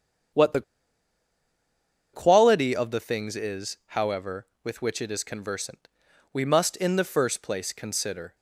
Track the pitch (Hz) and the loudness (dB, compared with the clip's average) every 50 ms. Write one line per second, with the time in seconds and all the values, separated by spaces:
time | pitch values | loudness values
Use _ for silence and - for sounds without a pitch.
0 | _ _ _ _ _ _ _ 151 151 151 - 135 - _ _ _ _ _ _ _ | _ _ _ _ _ _ _ 4 4 4 4 -4 -4 _ _ _ _ _ _ _
1 | _ _ _ _ _ _ _ _ _ _ _ _ _ _ _ _ _ _ _ _ | _ _ _ _ _ _ _ _ _ _ _ _ _ _ _ _ _ _ _ _
2 | _ _ _ - - 170 180 208 226 240 220 170 135 127 123 - 120 113 117 113 | _ _ _ 0 4 6 8 8 8 6 6 4 2 0 0 -2 -2 -2 -4 -6
3 | - - 120 110 107 107 98 104 107 104 98 95 101 - - _ _ _ - 113 | -4 -4 -6 -4 -4 -8 -8 -6 -6 -6 -6 -8 -10 -10 -12 _ _ _ -2 -2
4 | 107 107 101 95 92 101 92 95 - _ _ _ _ 117 113 - 127 117 - - | 0 0 -2 -4 -6 -8 -10 -10 -12 _ _ _ _ -10 -8 -4 -4 -4 -4 -4
5 | 123 107 107 101 - - - 107 98 104 98 95 - - - _ _ _ _ _ | -6 -6 -6 -8 -6 -8 -10 -10 -6 -8 -6 -6 -8 -12 -12 _ _ _ _ _
6 | _ _ _ _ _ _ _ 135 135 139 151 160 175 - - - 185 180 185 185 | _ _ _ _ _ _ _ -4 0 4 4 4 4 2 -4 -2 -2 0 2 0
7 | 180 - - 147 131 117 - - - - 107 95 - - - - - 107 101 - | -2 0 2 0 2 2 -2 -6 -4 -4 -4 -4 -4 -8 -10 -10 -10 -6 -4 -4
8 | - 107 92 90 85 87 _ _ | -4 -4 -6 -8 -10 -14 _ _